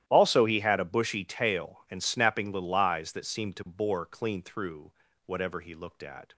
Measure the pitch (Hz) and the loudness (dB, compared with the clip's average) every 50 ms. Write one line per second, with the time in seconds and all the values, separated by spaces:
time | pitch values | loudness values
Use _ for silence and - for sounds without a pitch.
0 | _ _ 131 160 202 - - 139 113 110 110 104 101 110 101 95 92 85 98 117 | _ _ 6 8 8 8 6 4 6 6 2 2 4 2 2 2 0 0 0 0
1 | 117 - - 104 92 - - - 123 113 98 87 76 - - - _ _ 95 92 | 0 0 -2 -6 -6 -8 -4 -2 0 0 0 0 -4 -6 -14 -20 _ _ -10 -6
2 | - - - 117 117 110 - 113 98 101 98 98 90 87 90 98 98 90 85 80 | -6 -4 0 4 4 4 4 2 -6 -4 -6 -6 -4 0 2 2 2 2 0 -2
3 | 80 - - 92 82 - - - 110 101 90 - 98 90 85 95 107 104 98 87 | -6 -8 -10 -10 -8 -8 -6 -6 -6 -6 -6 -10 -14 -14 -6 -4 -2 0 0 -2
4 | 82 _ - - 120 113 104 92 87 - - 113 101 87 80 76 73 - _ _ | -4 _ -8 -6 -4 -4 -4 -4 -8 -10 -8 -8 -6 -6 -8 -10 -16 -20 _ _
5 | _ _ _ _ _ - 92 90 92 90 85 85 80 85 82 80 87 85 _ _ | _ _ _ _ _ -8 -4 -4 -4 -4 -4 -8 -10 -10 -14 -12 -12 -14 _ _
6 | 78 71 67 - - _ - | -16 -14 -14 -16 -18 _ -20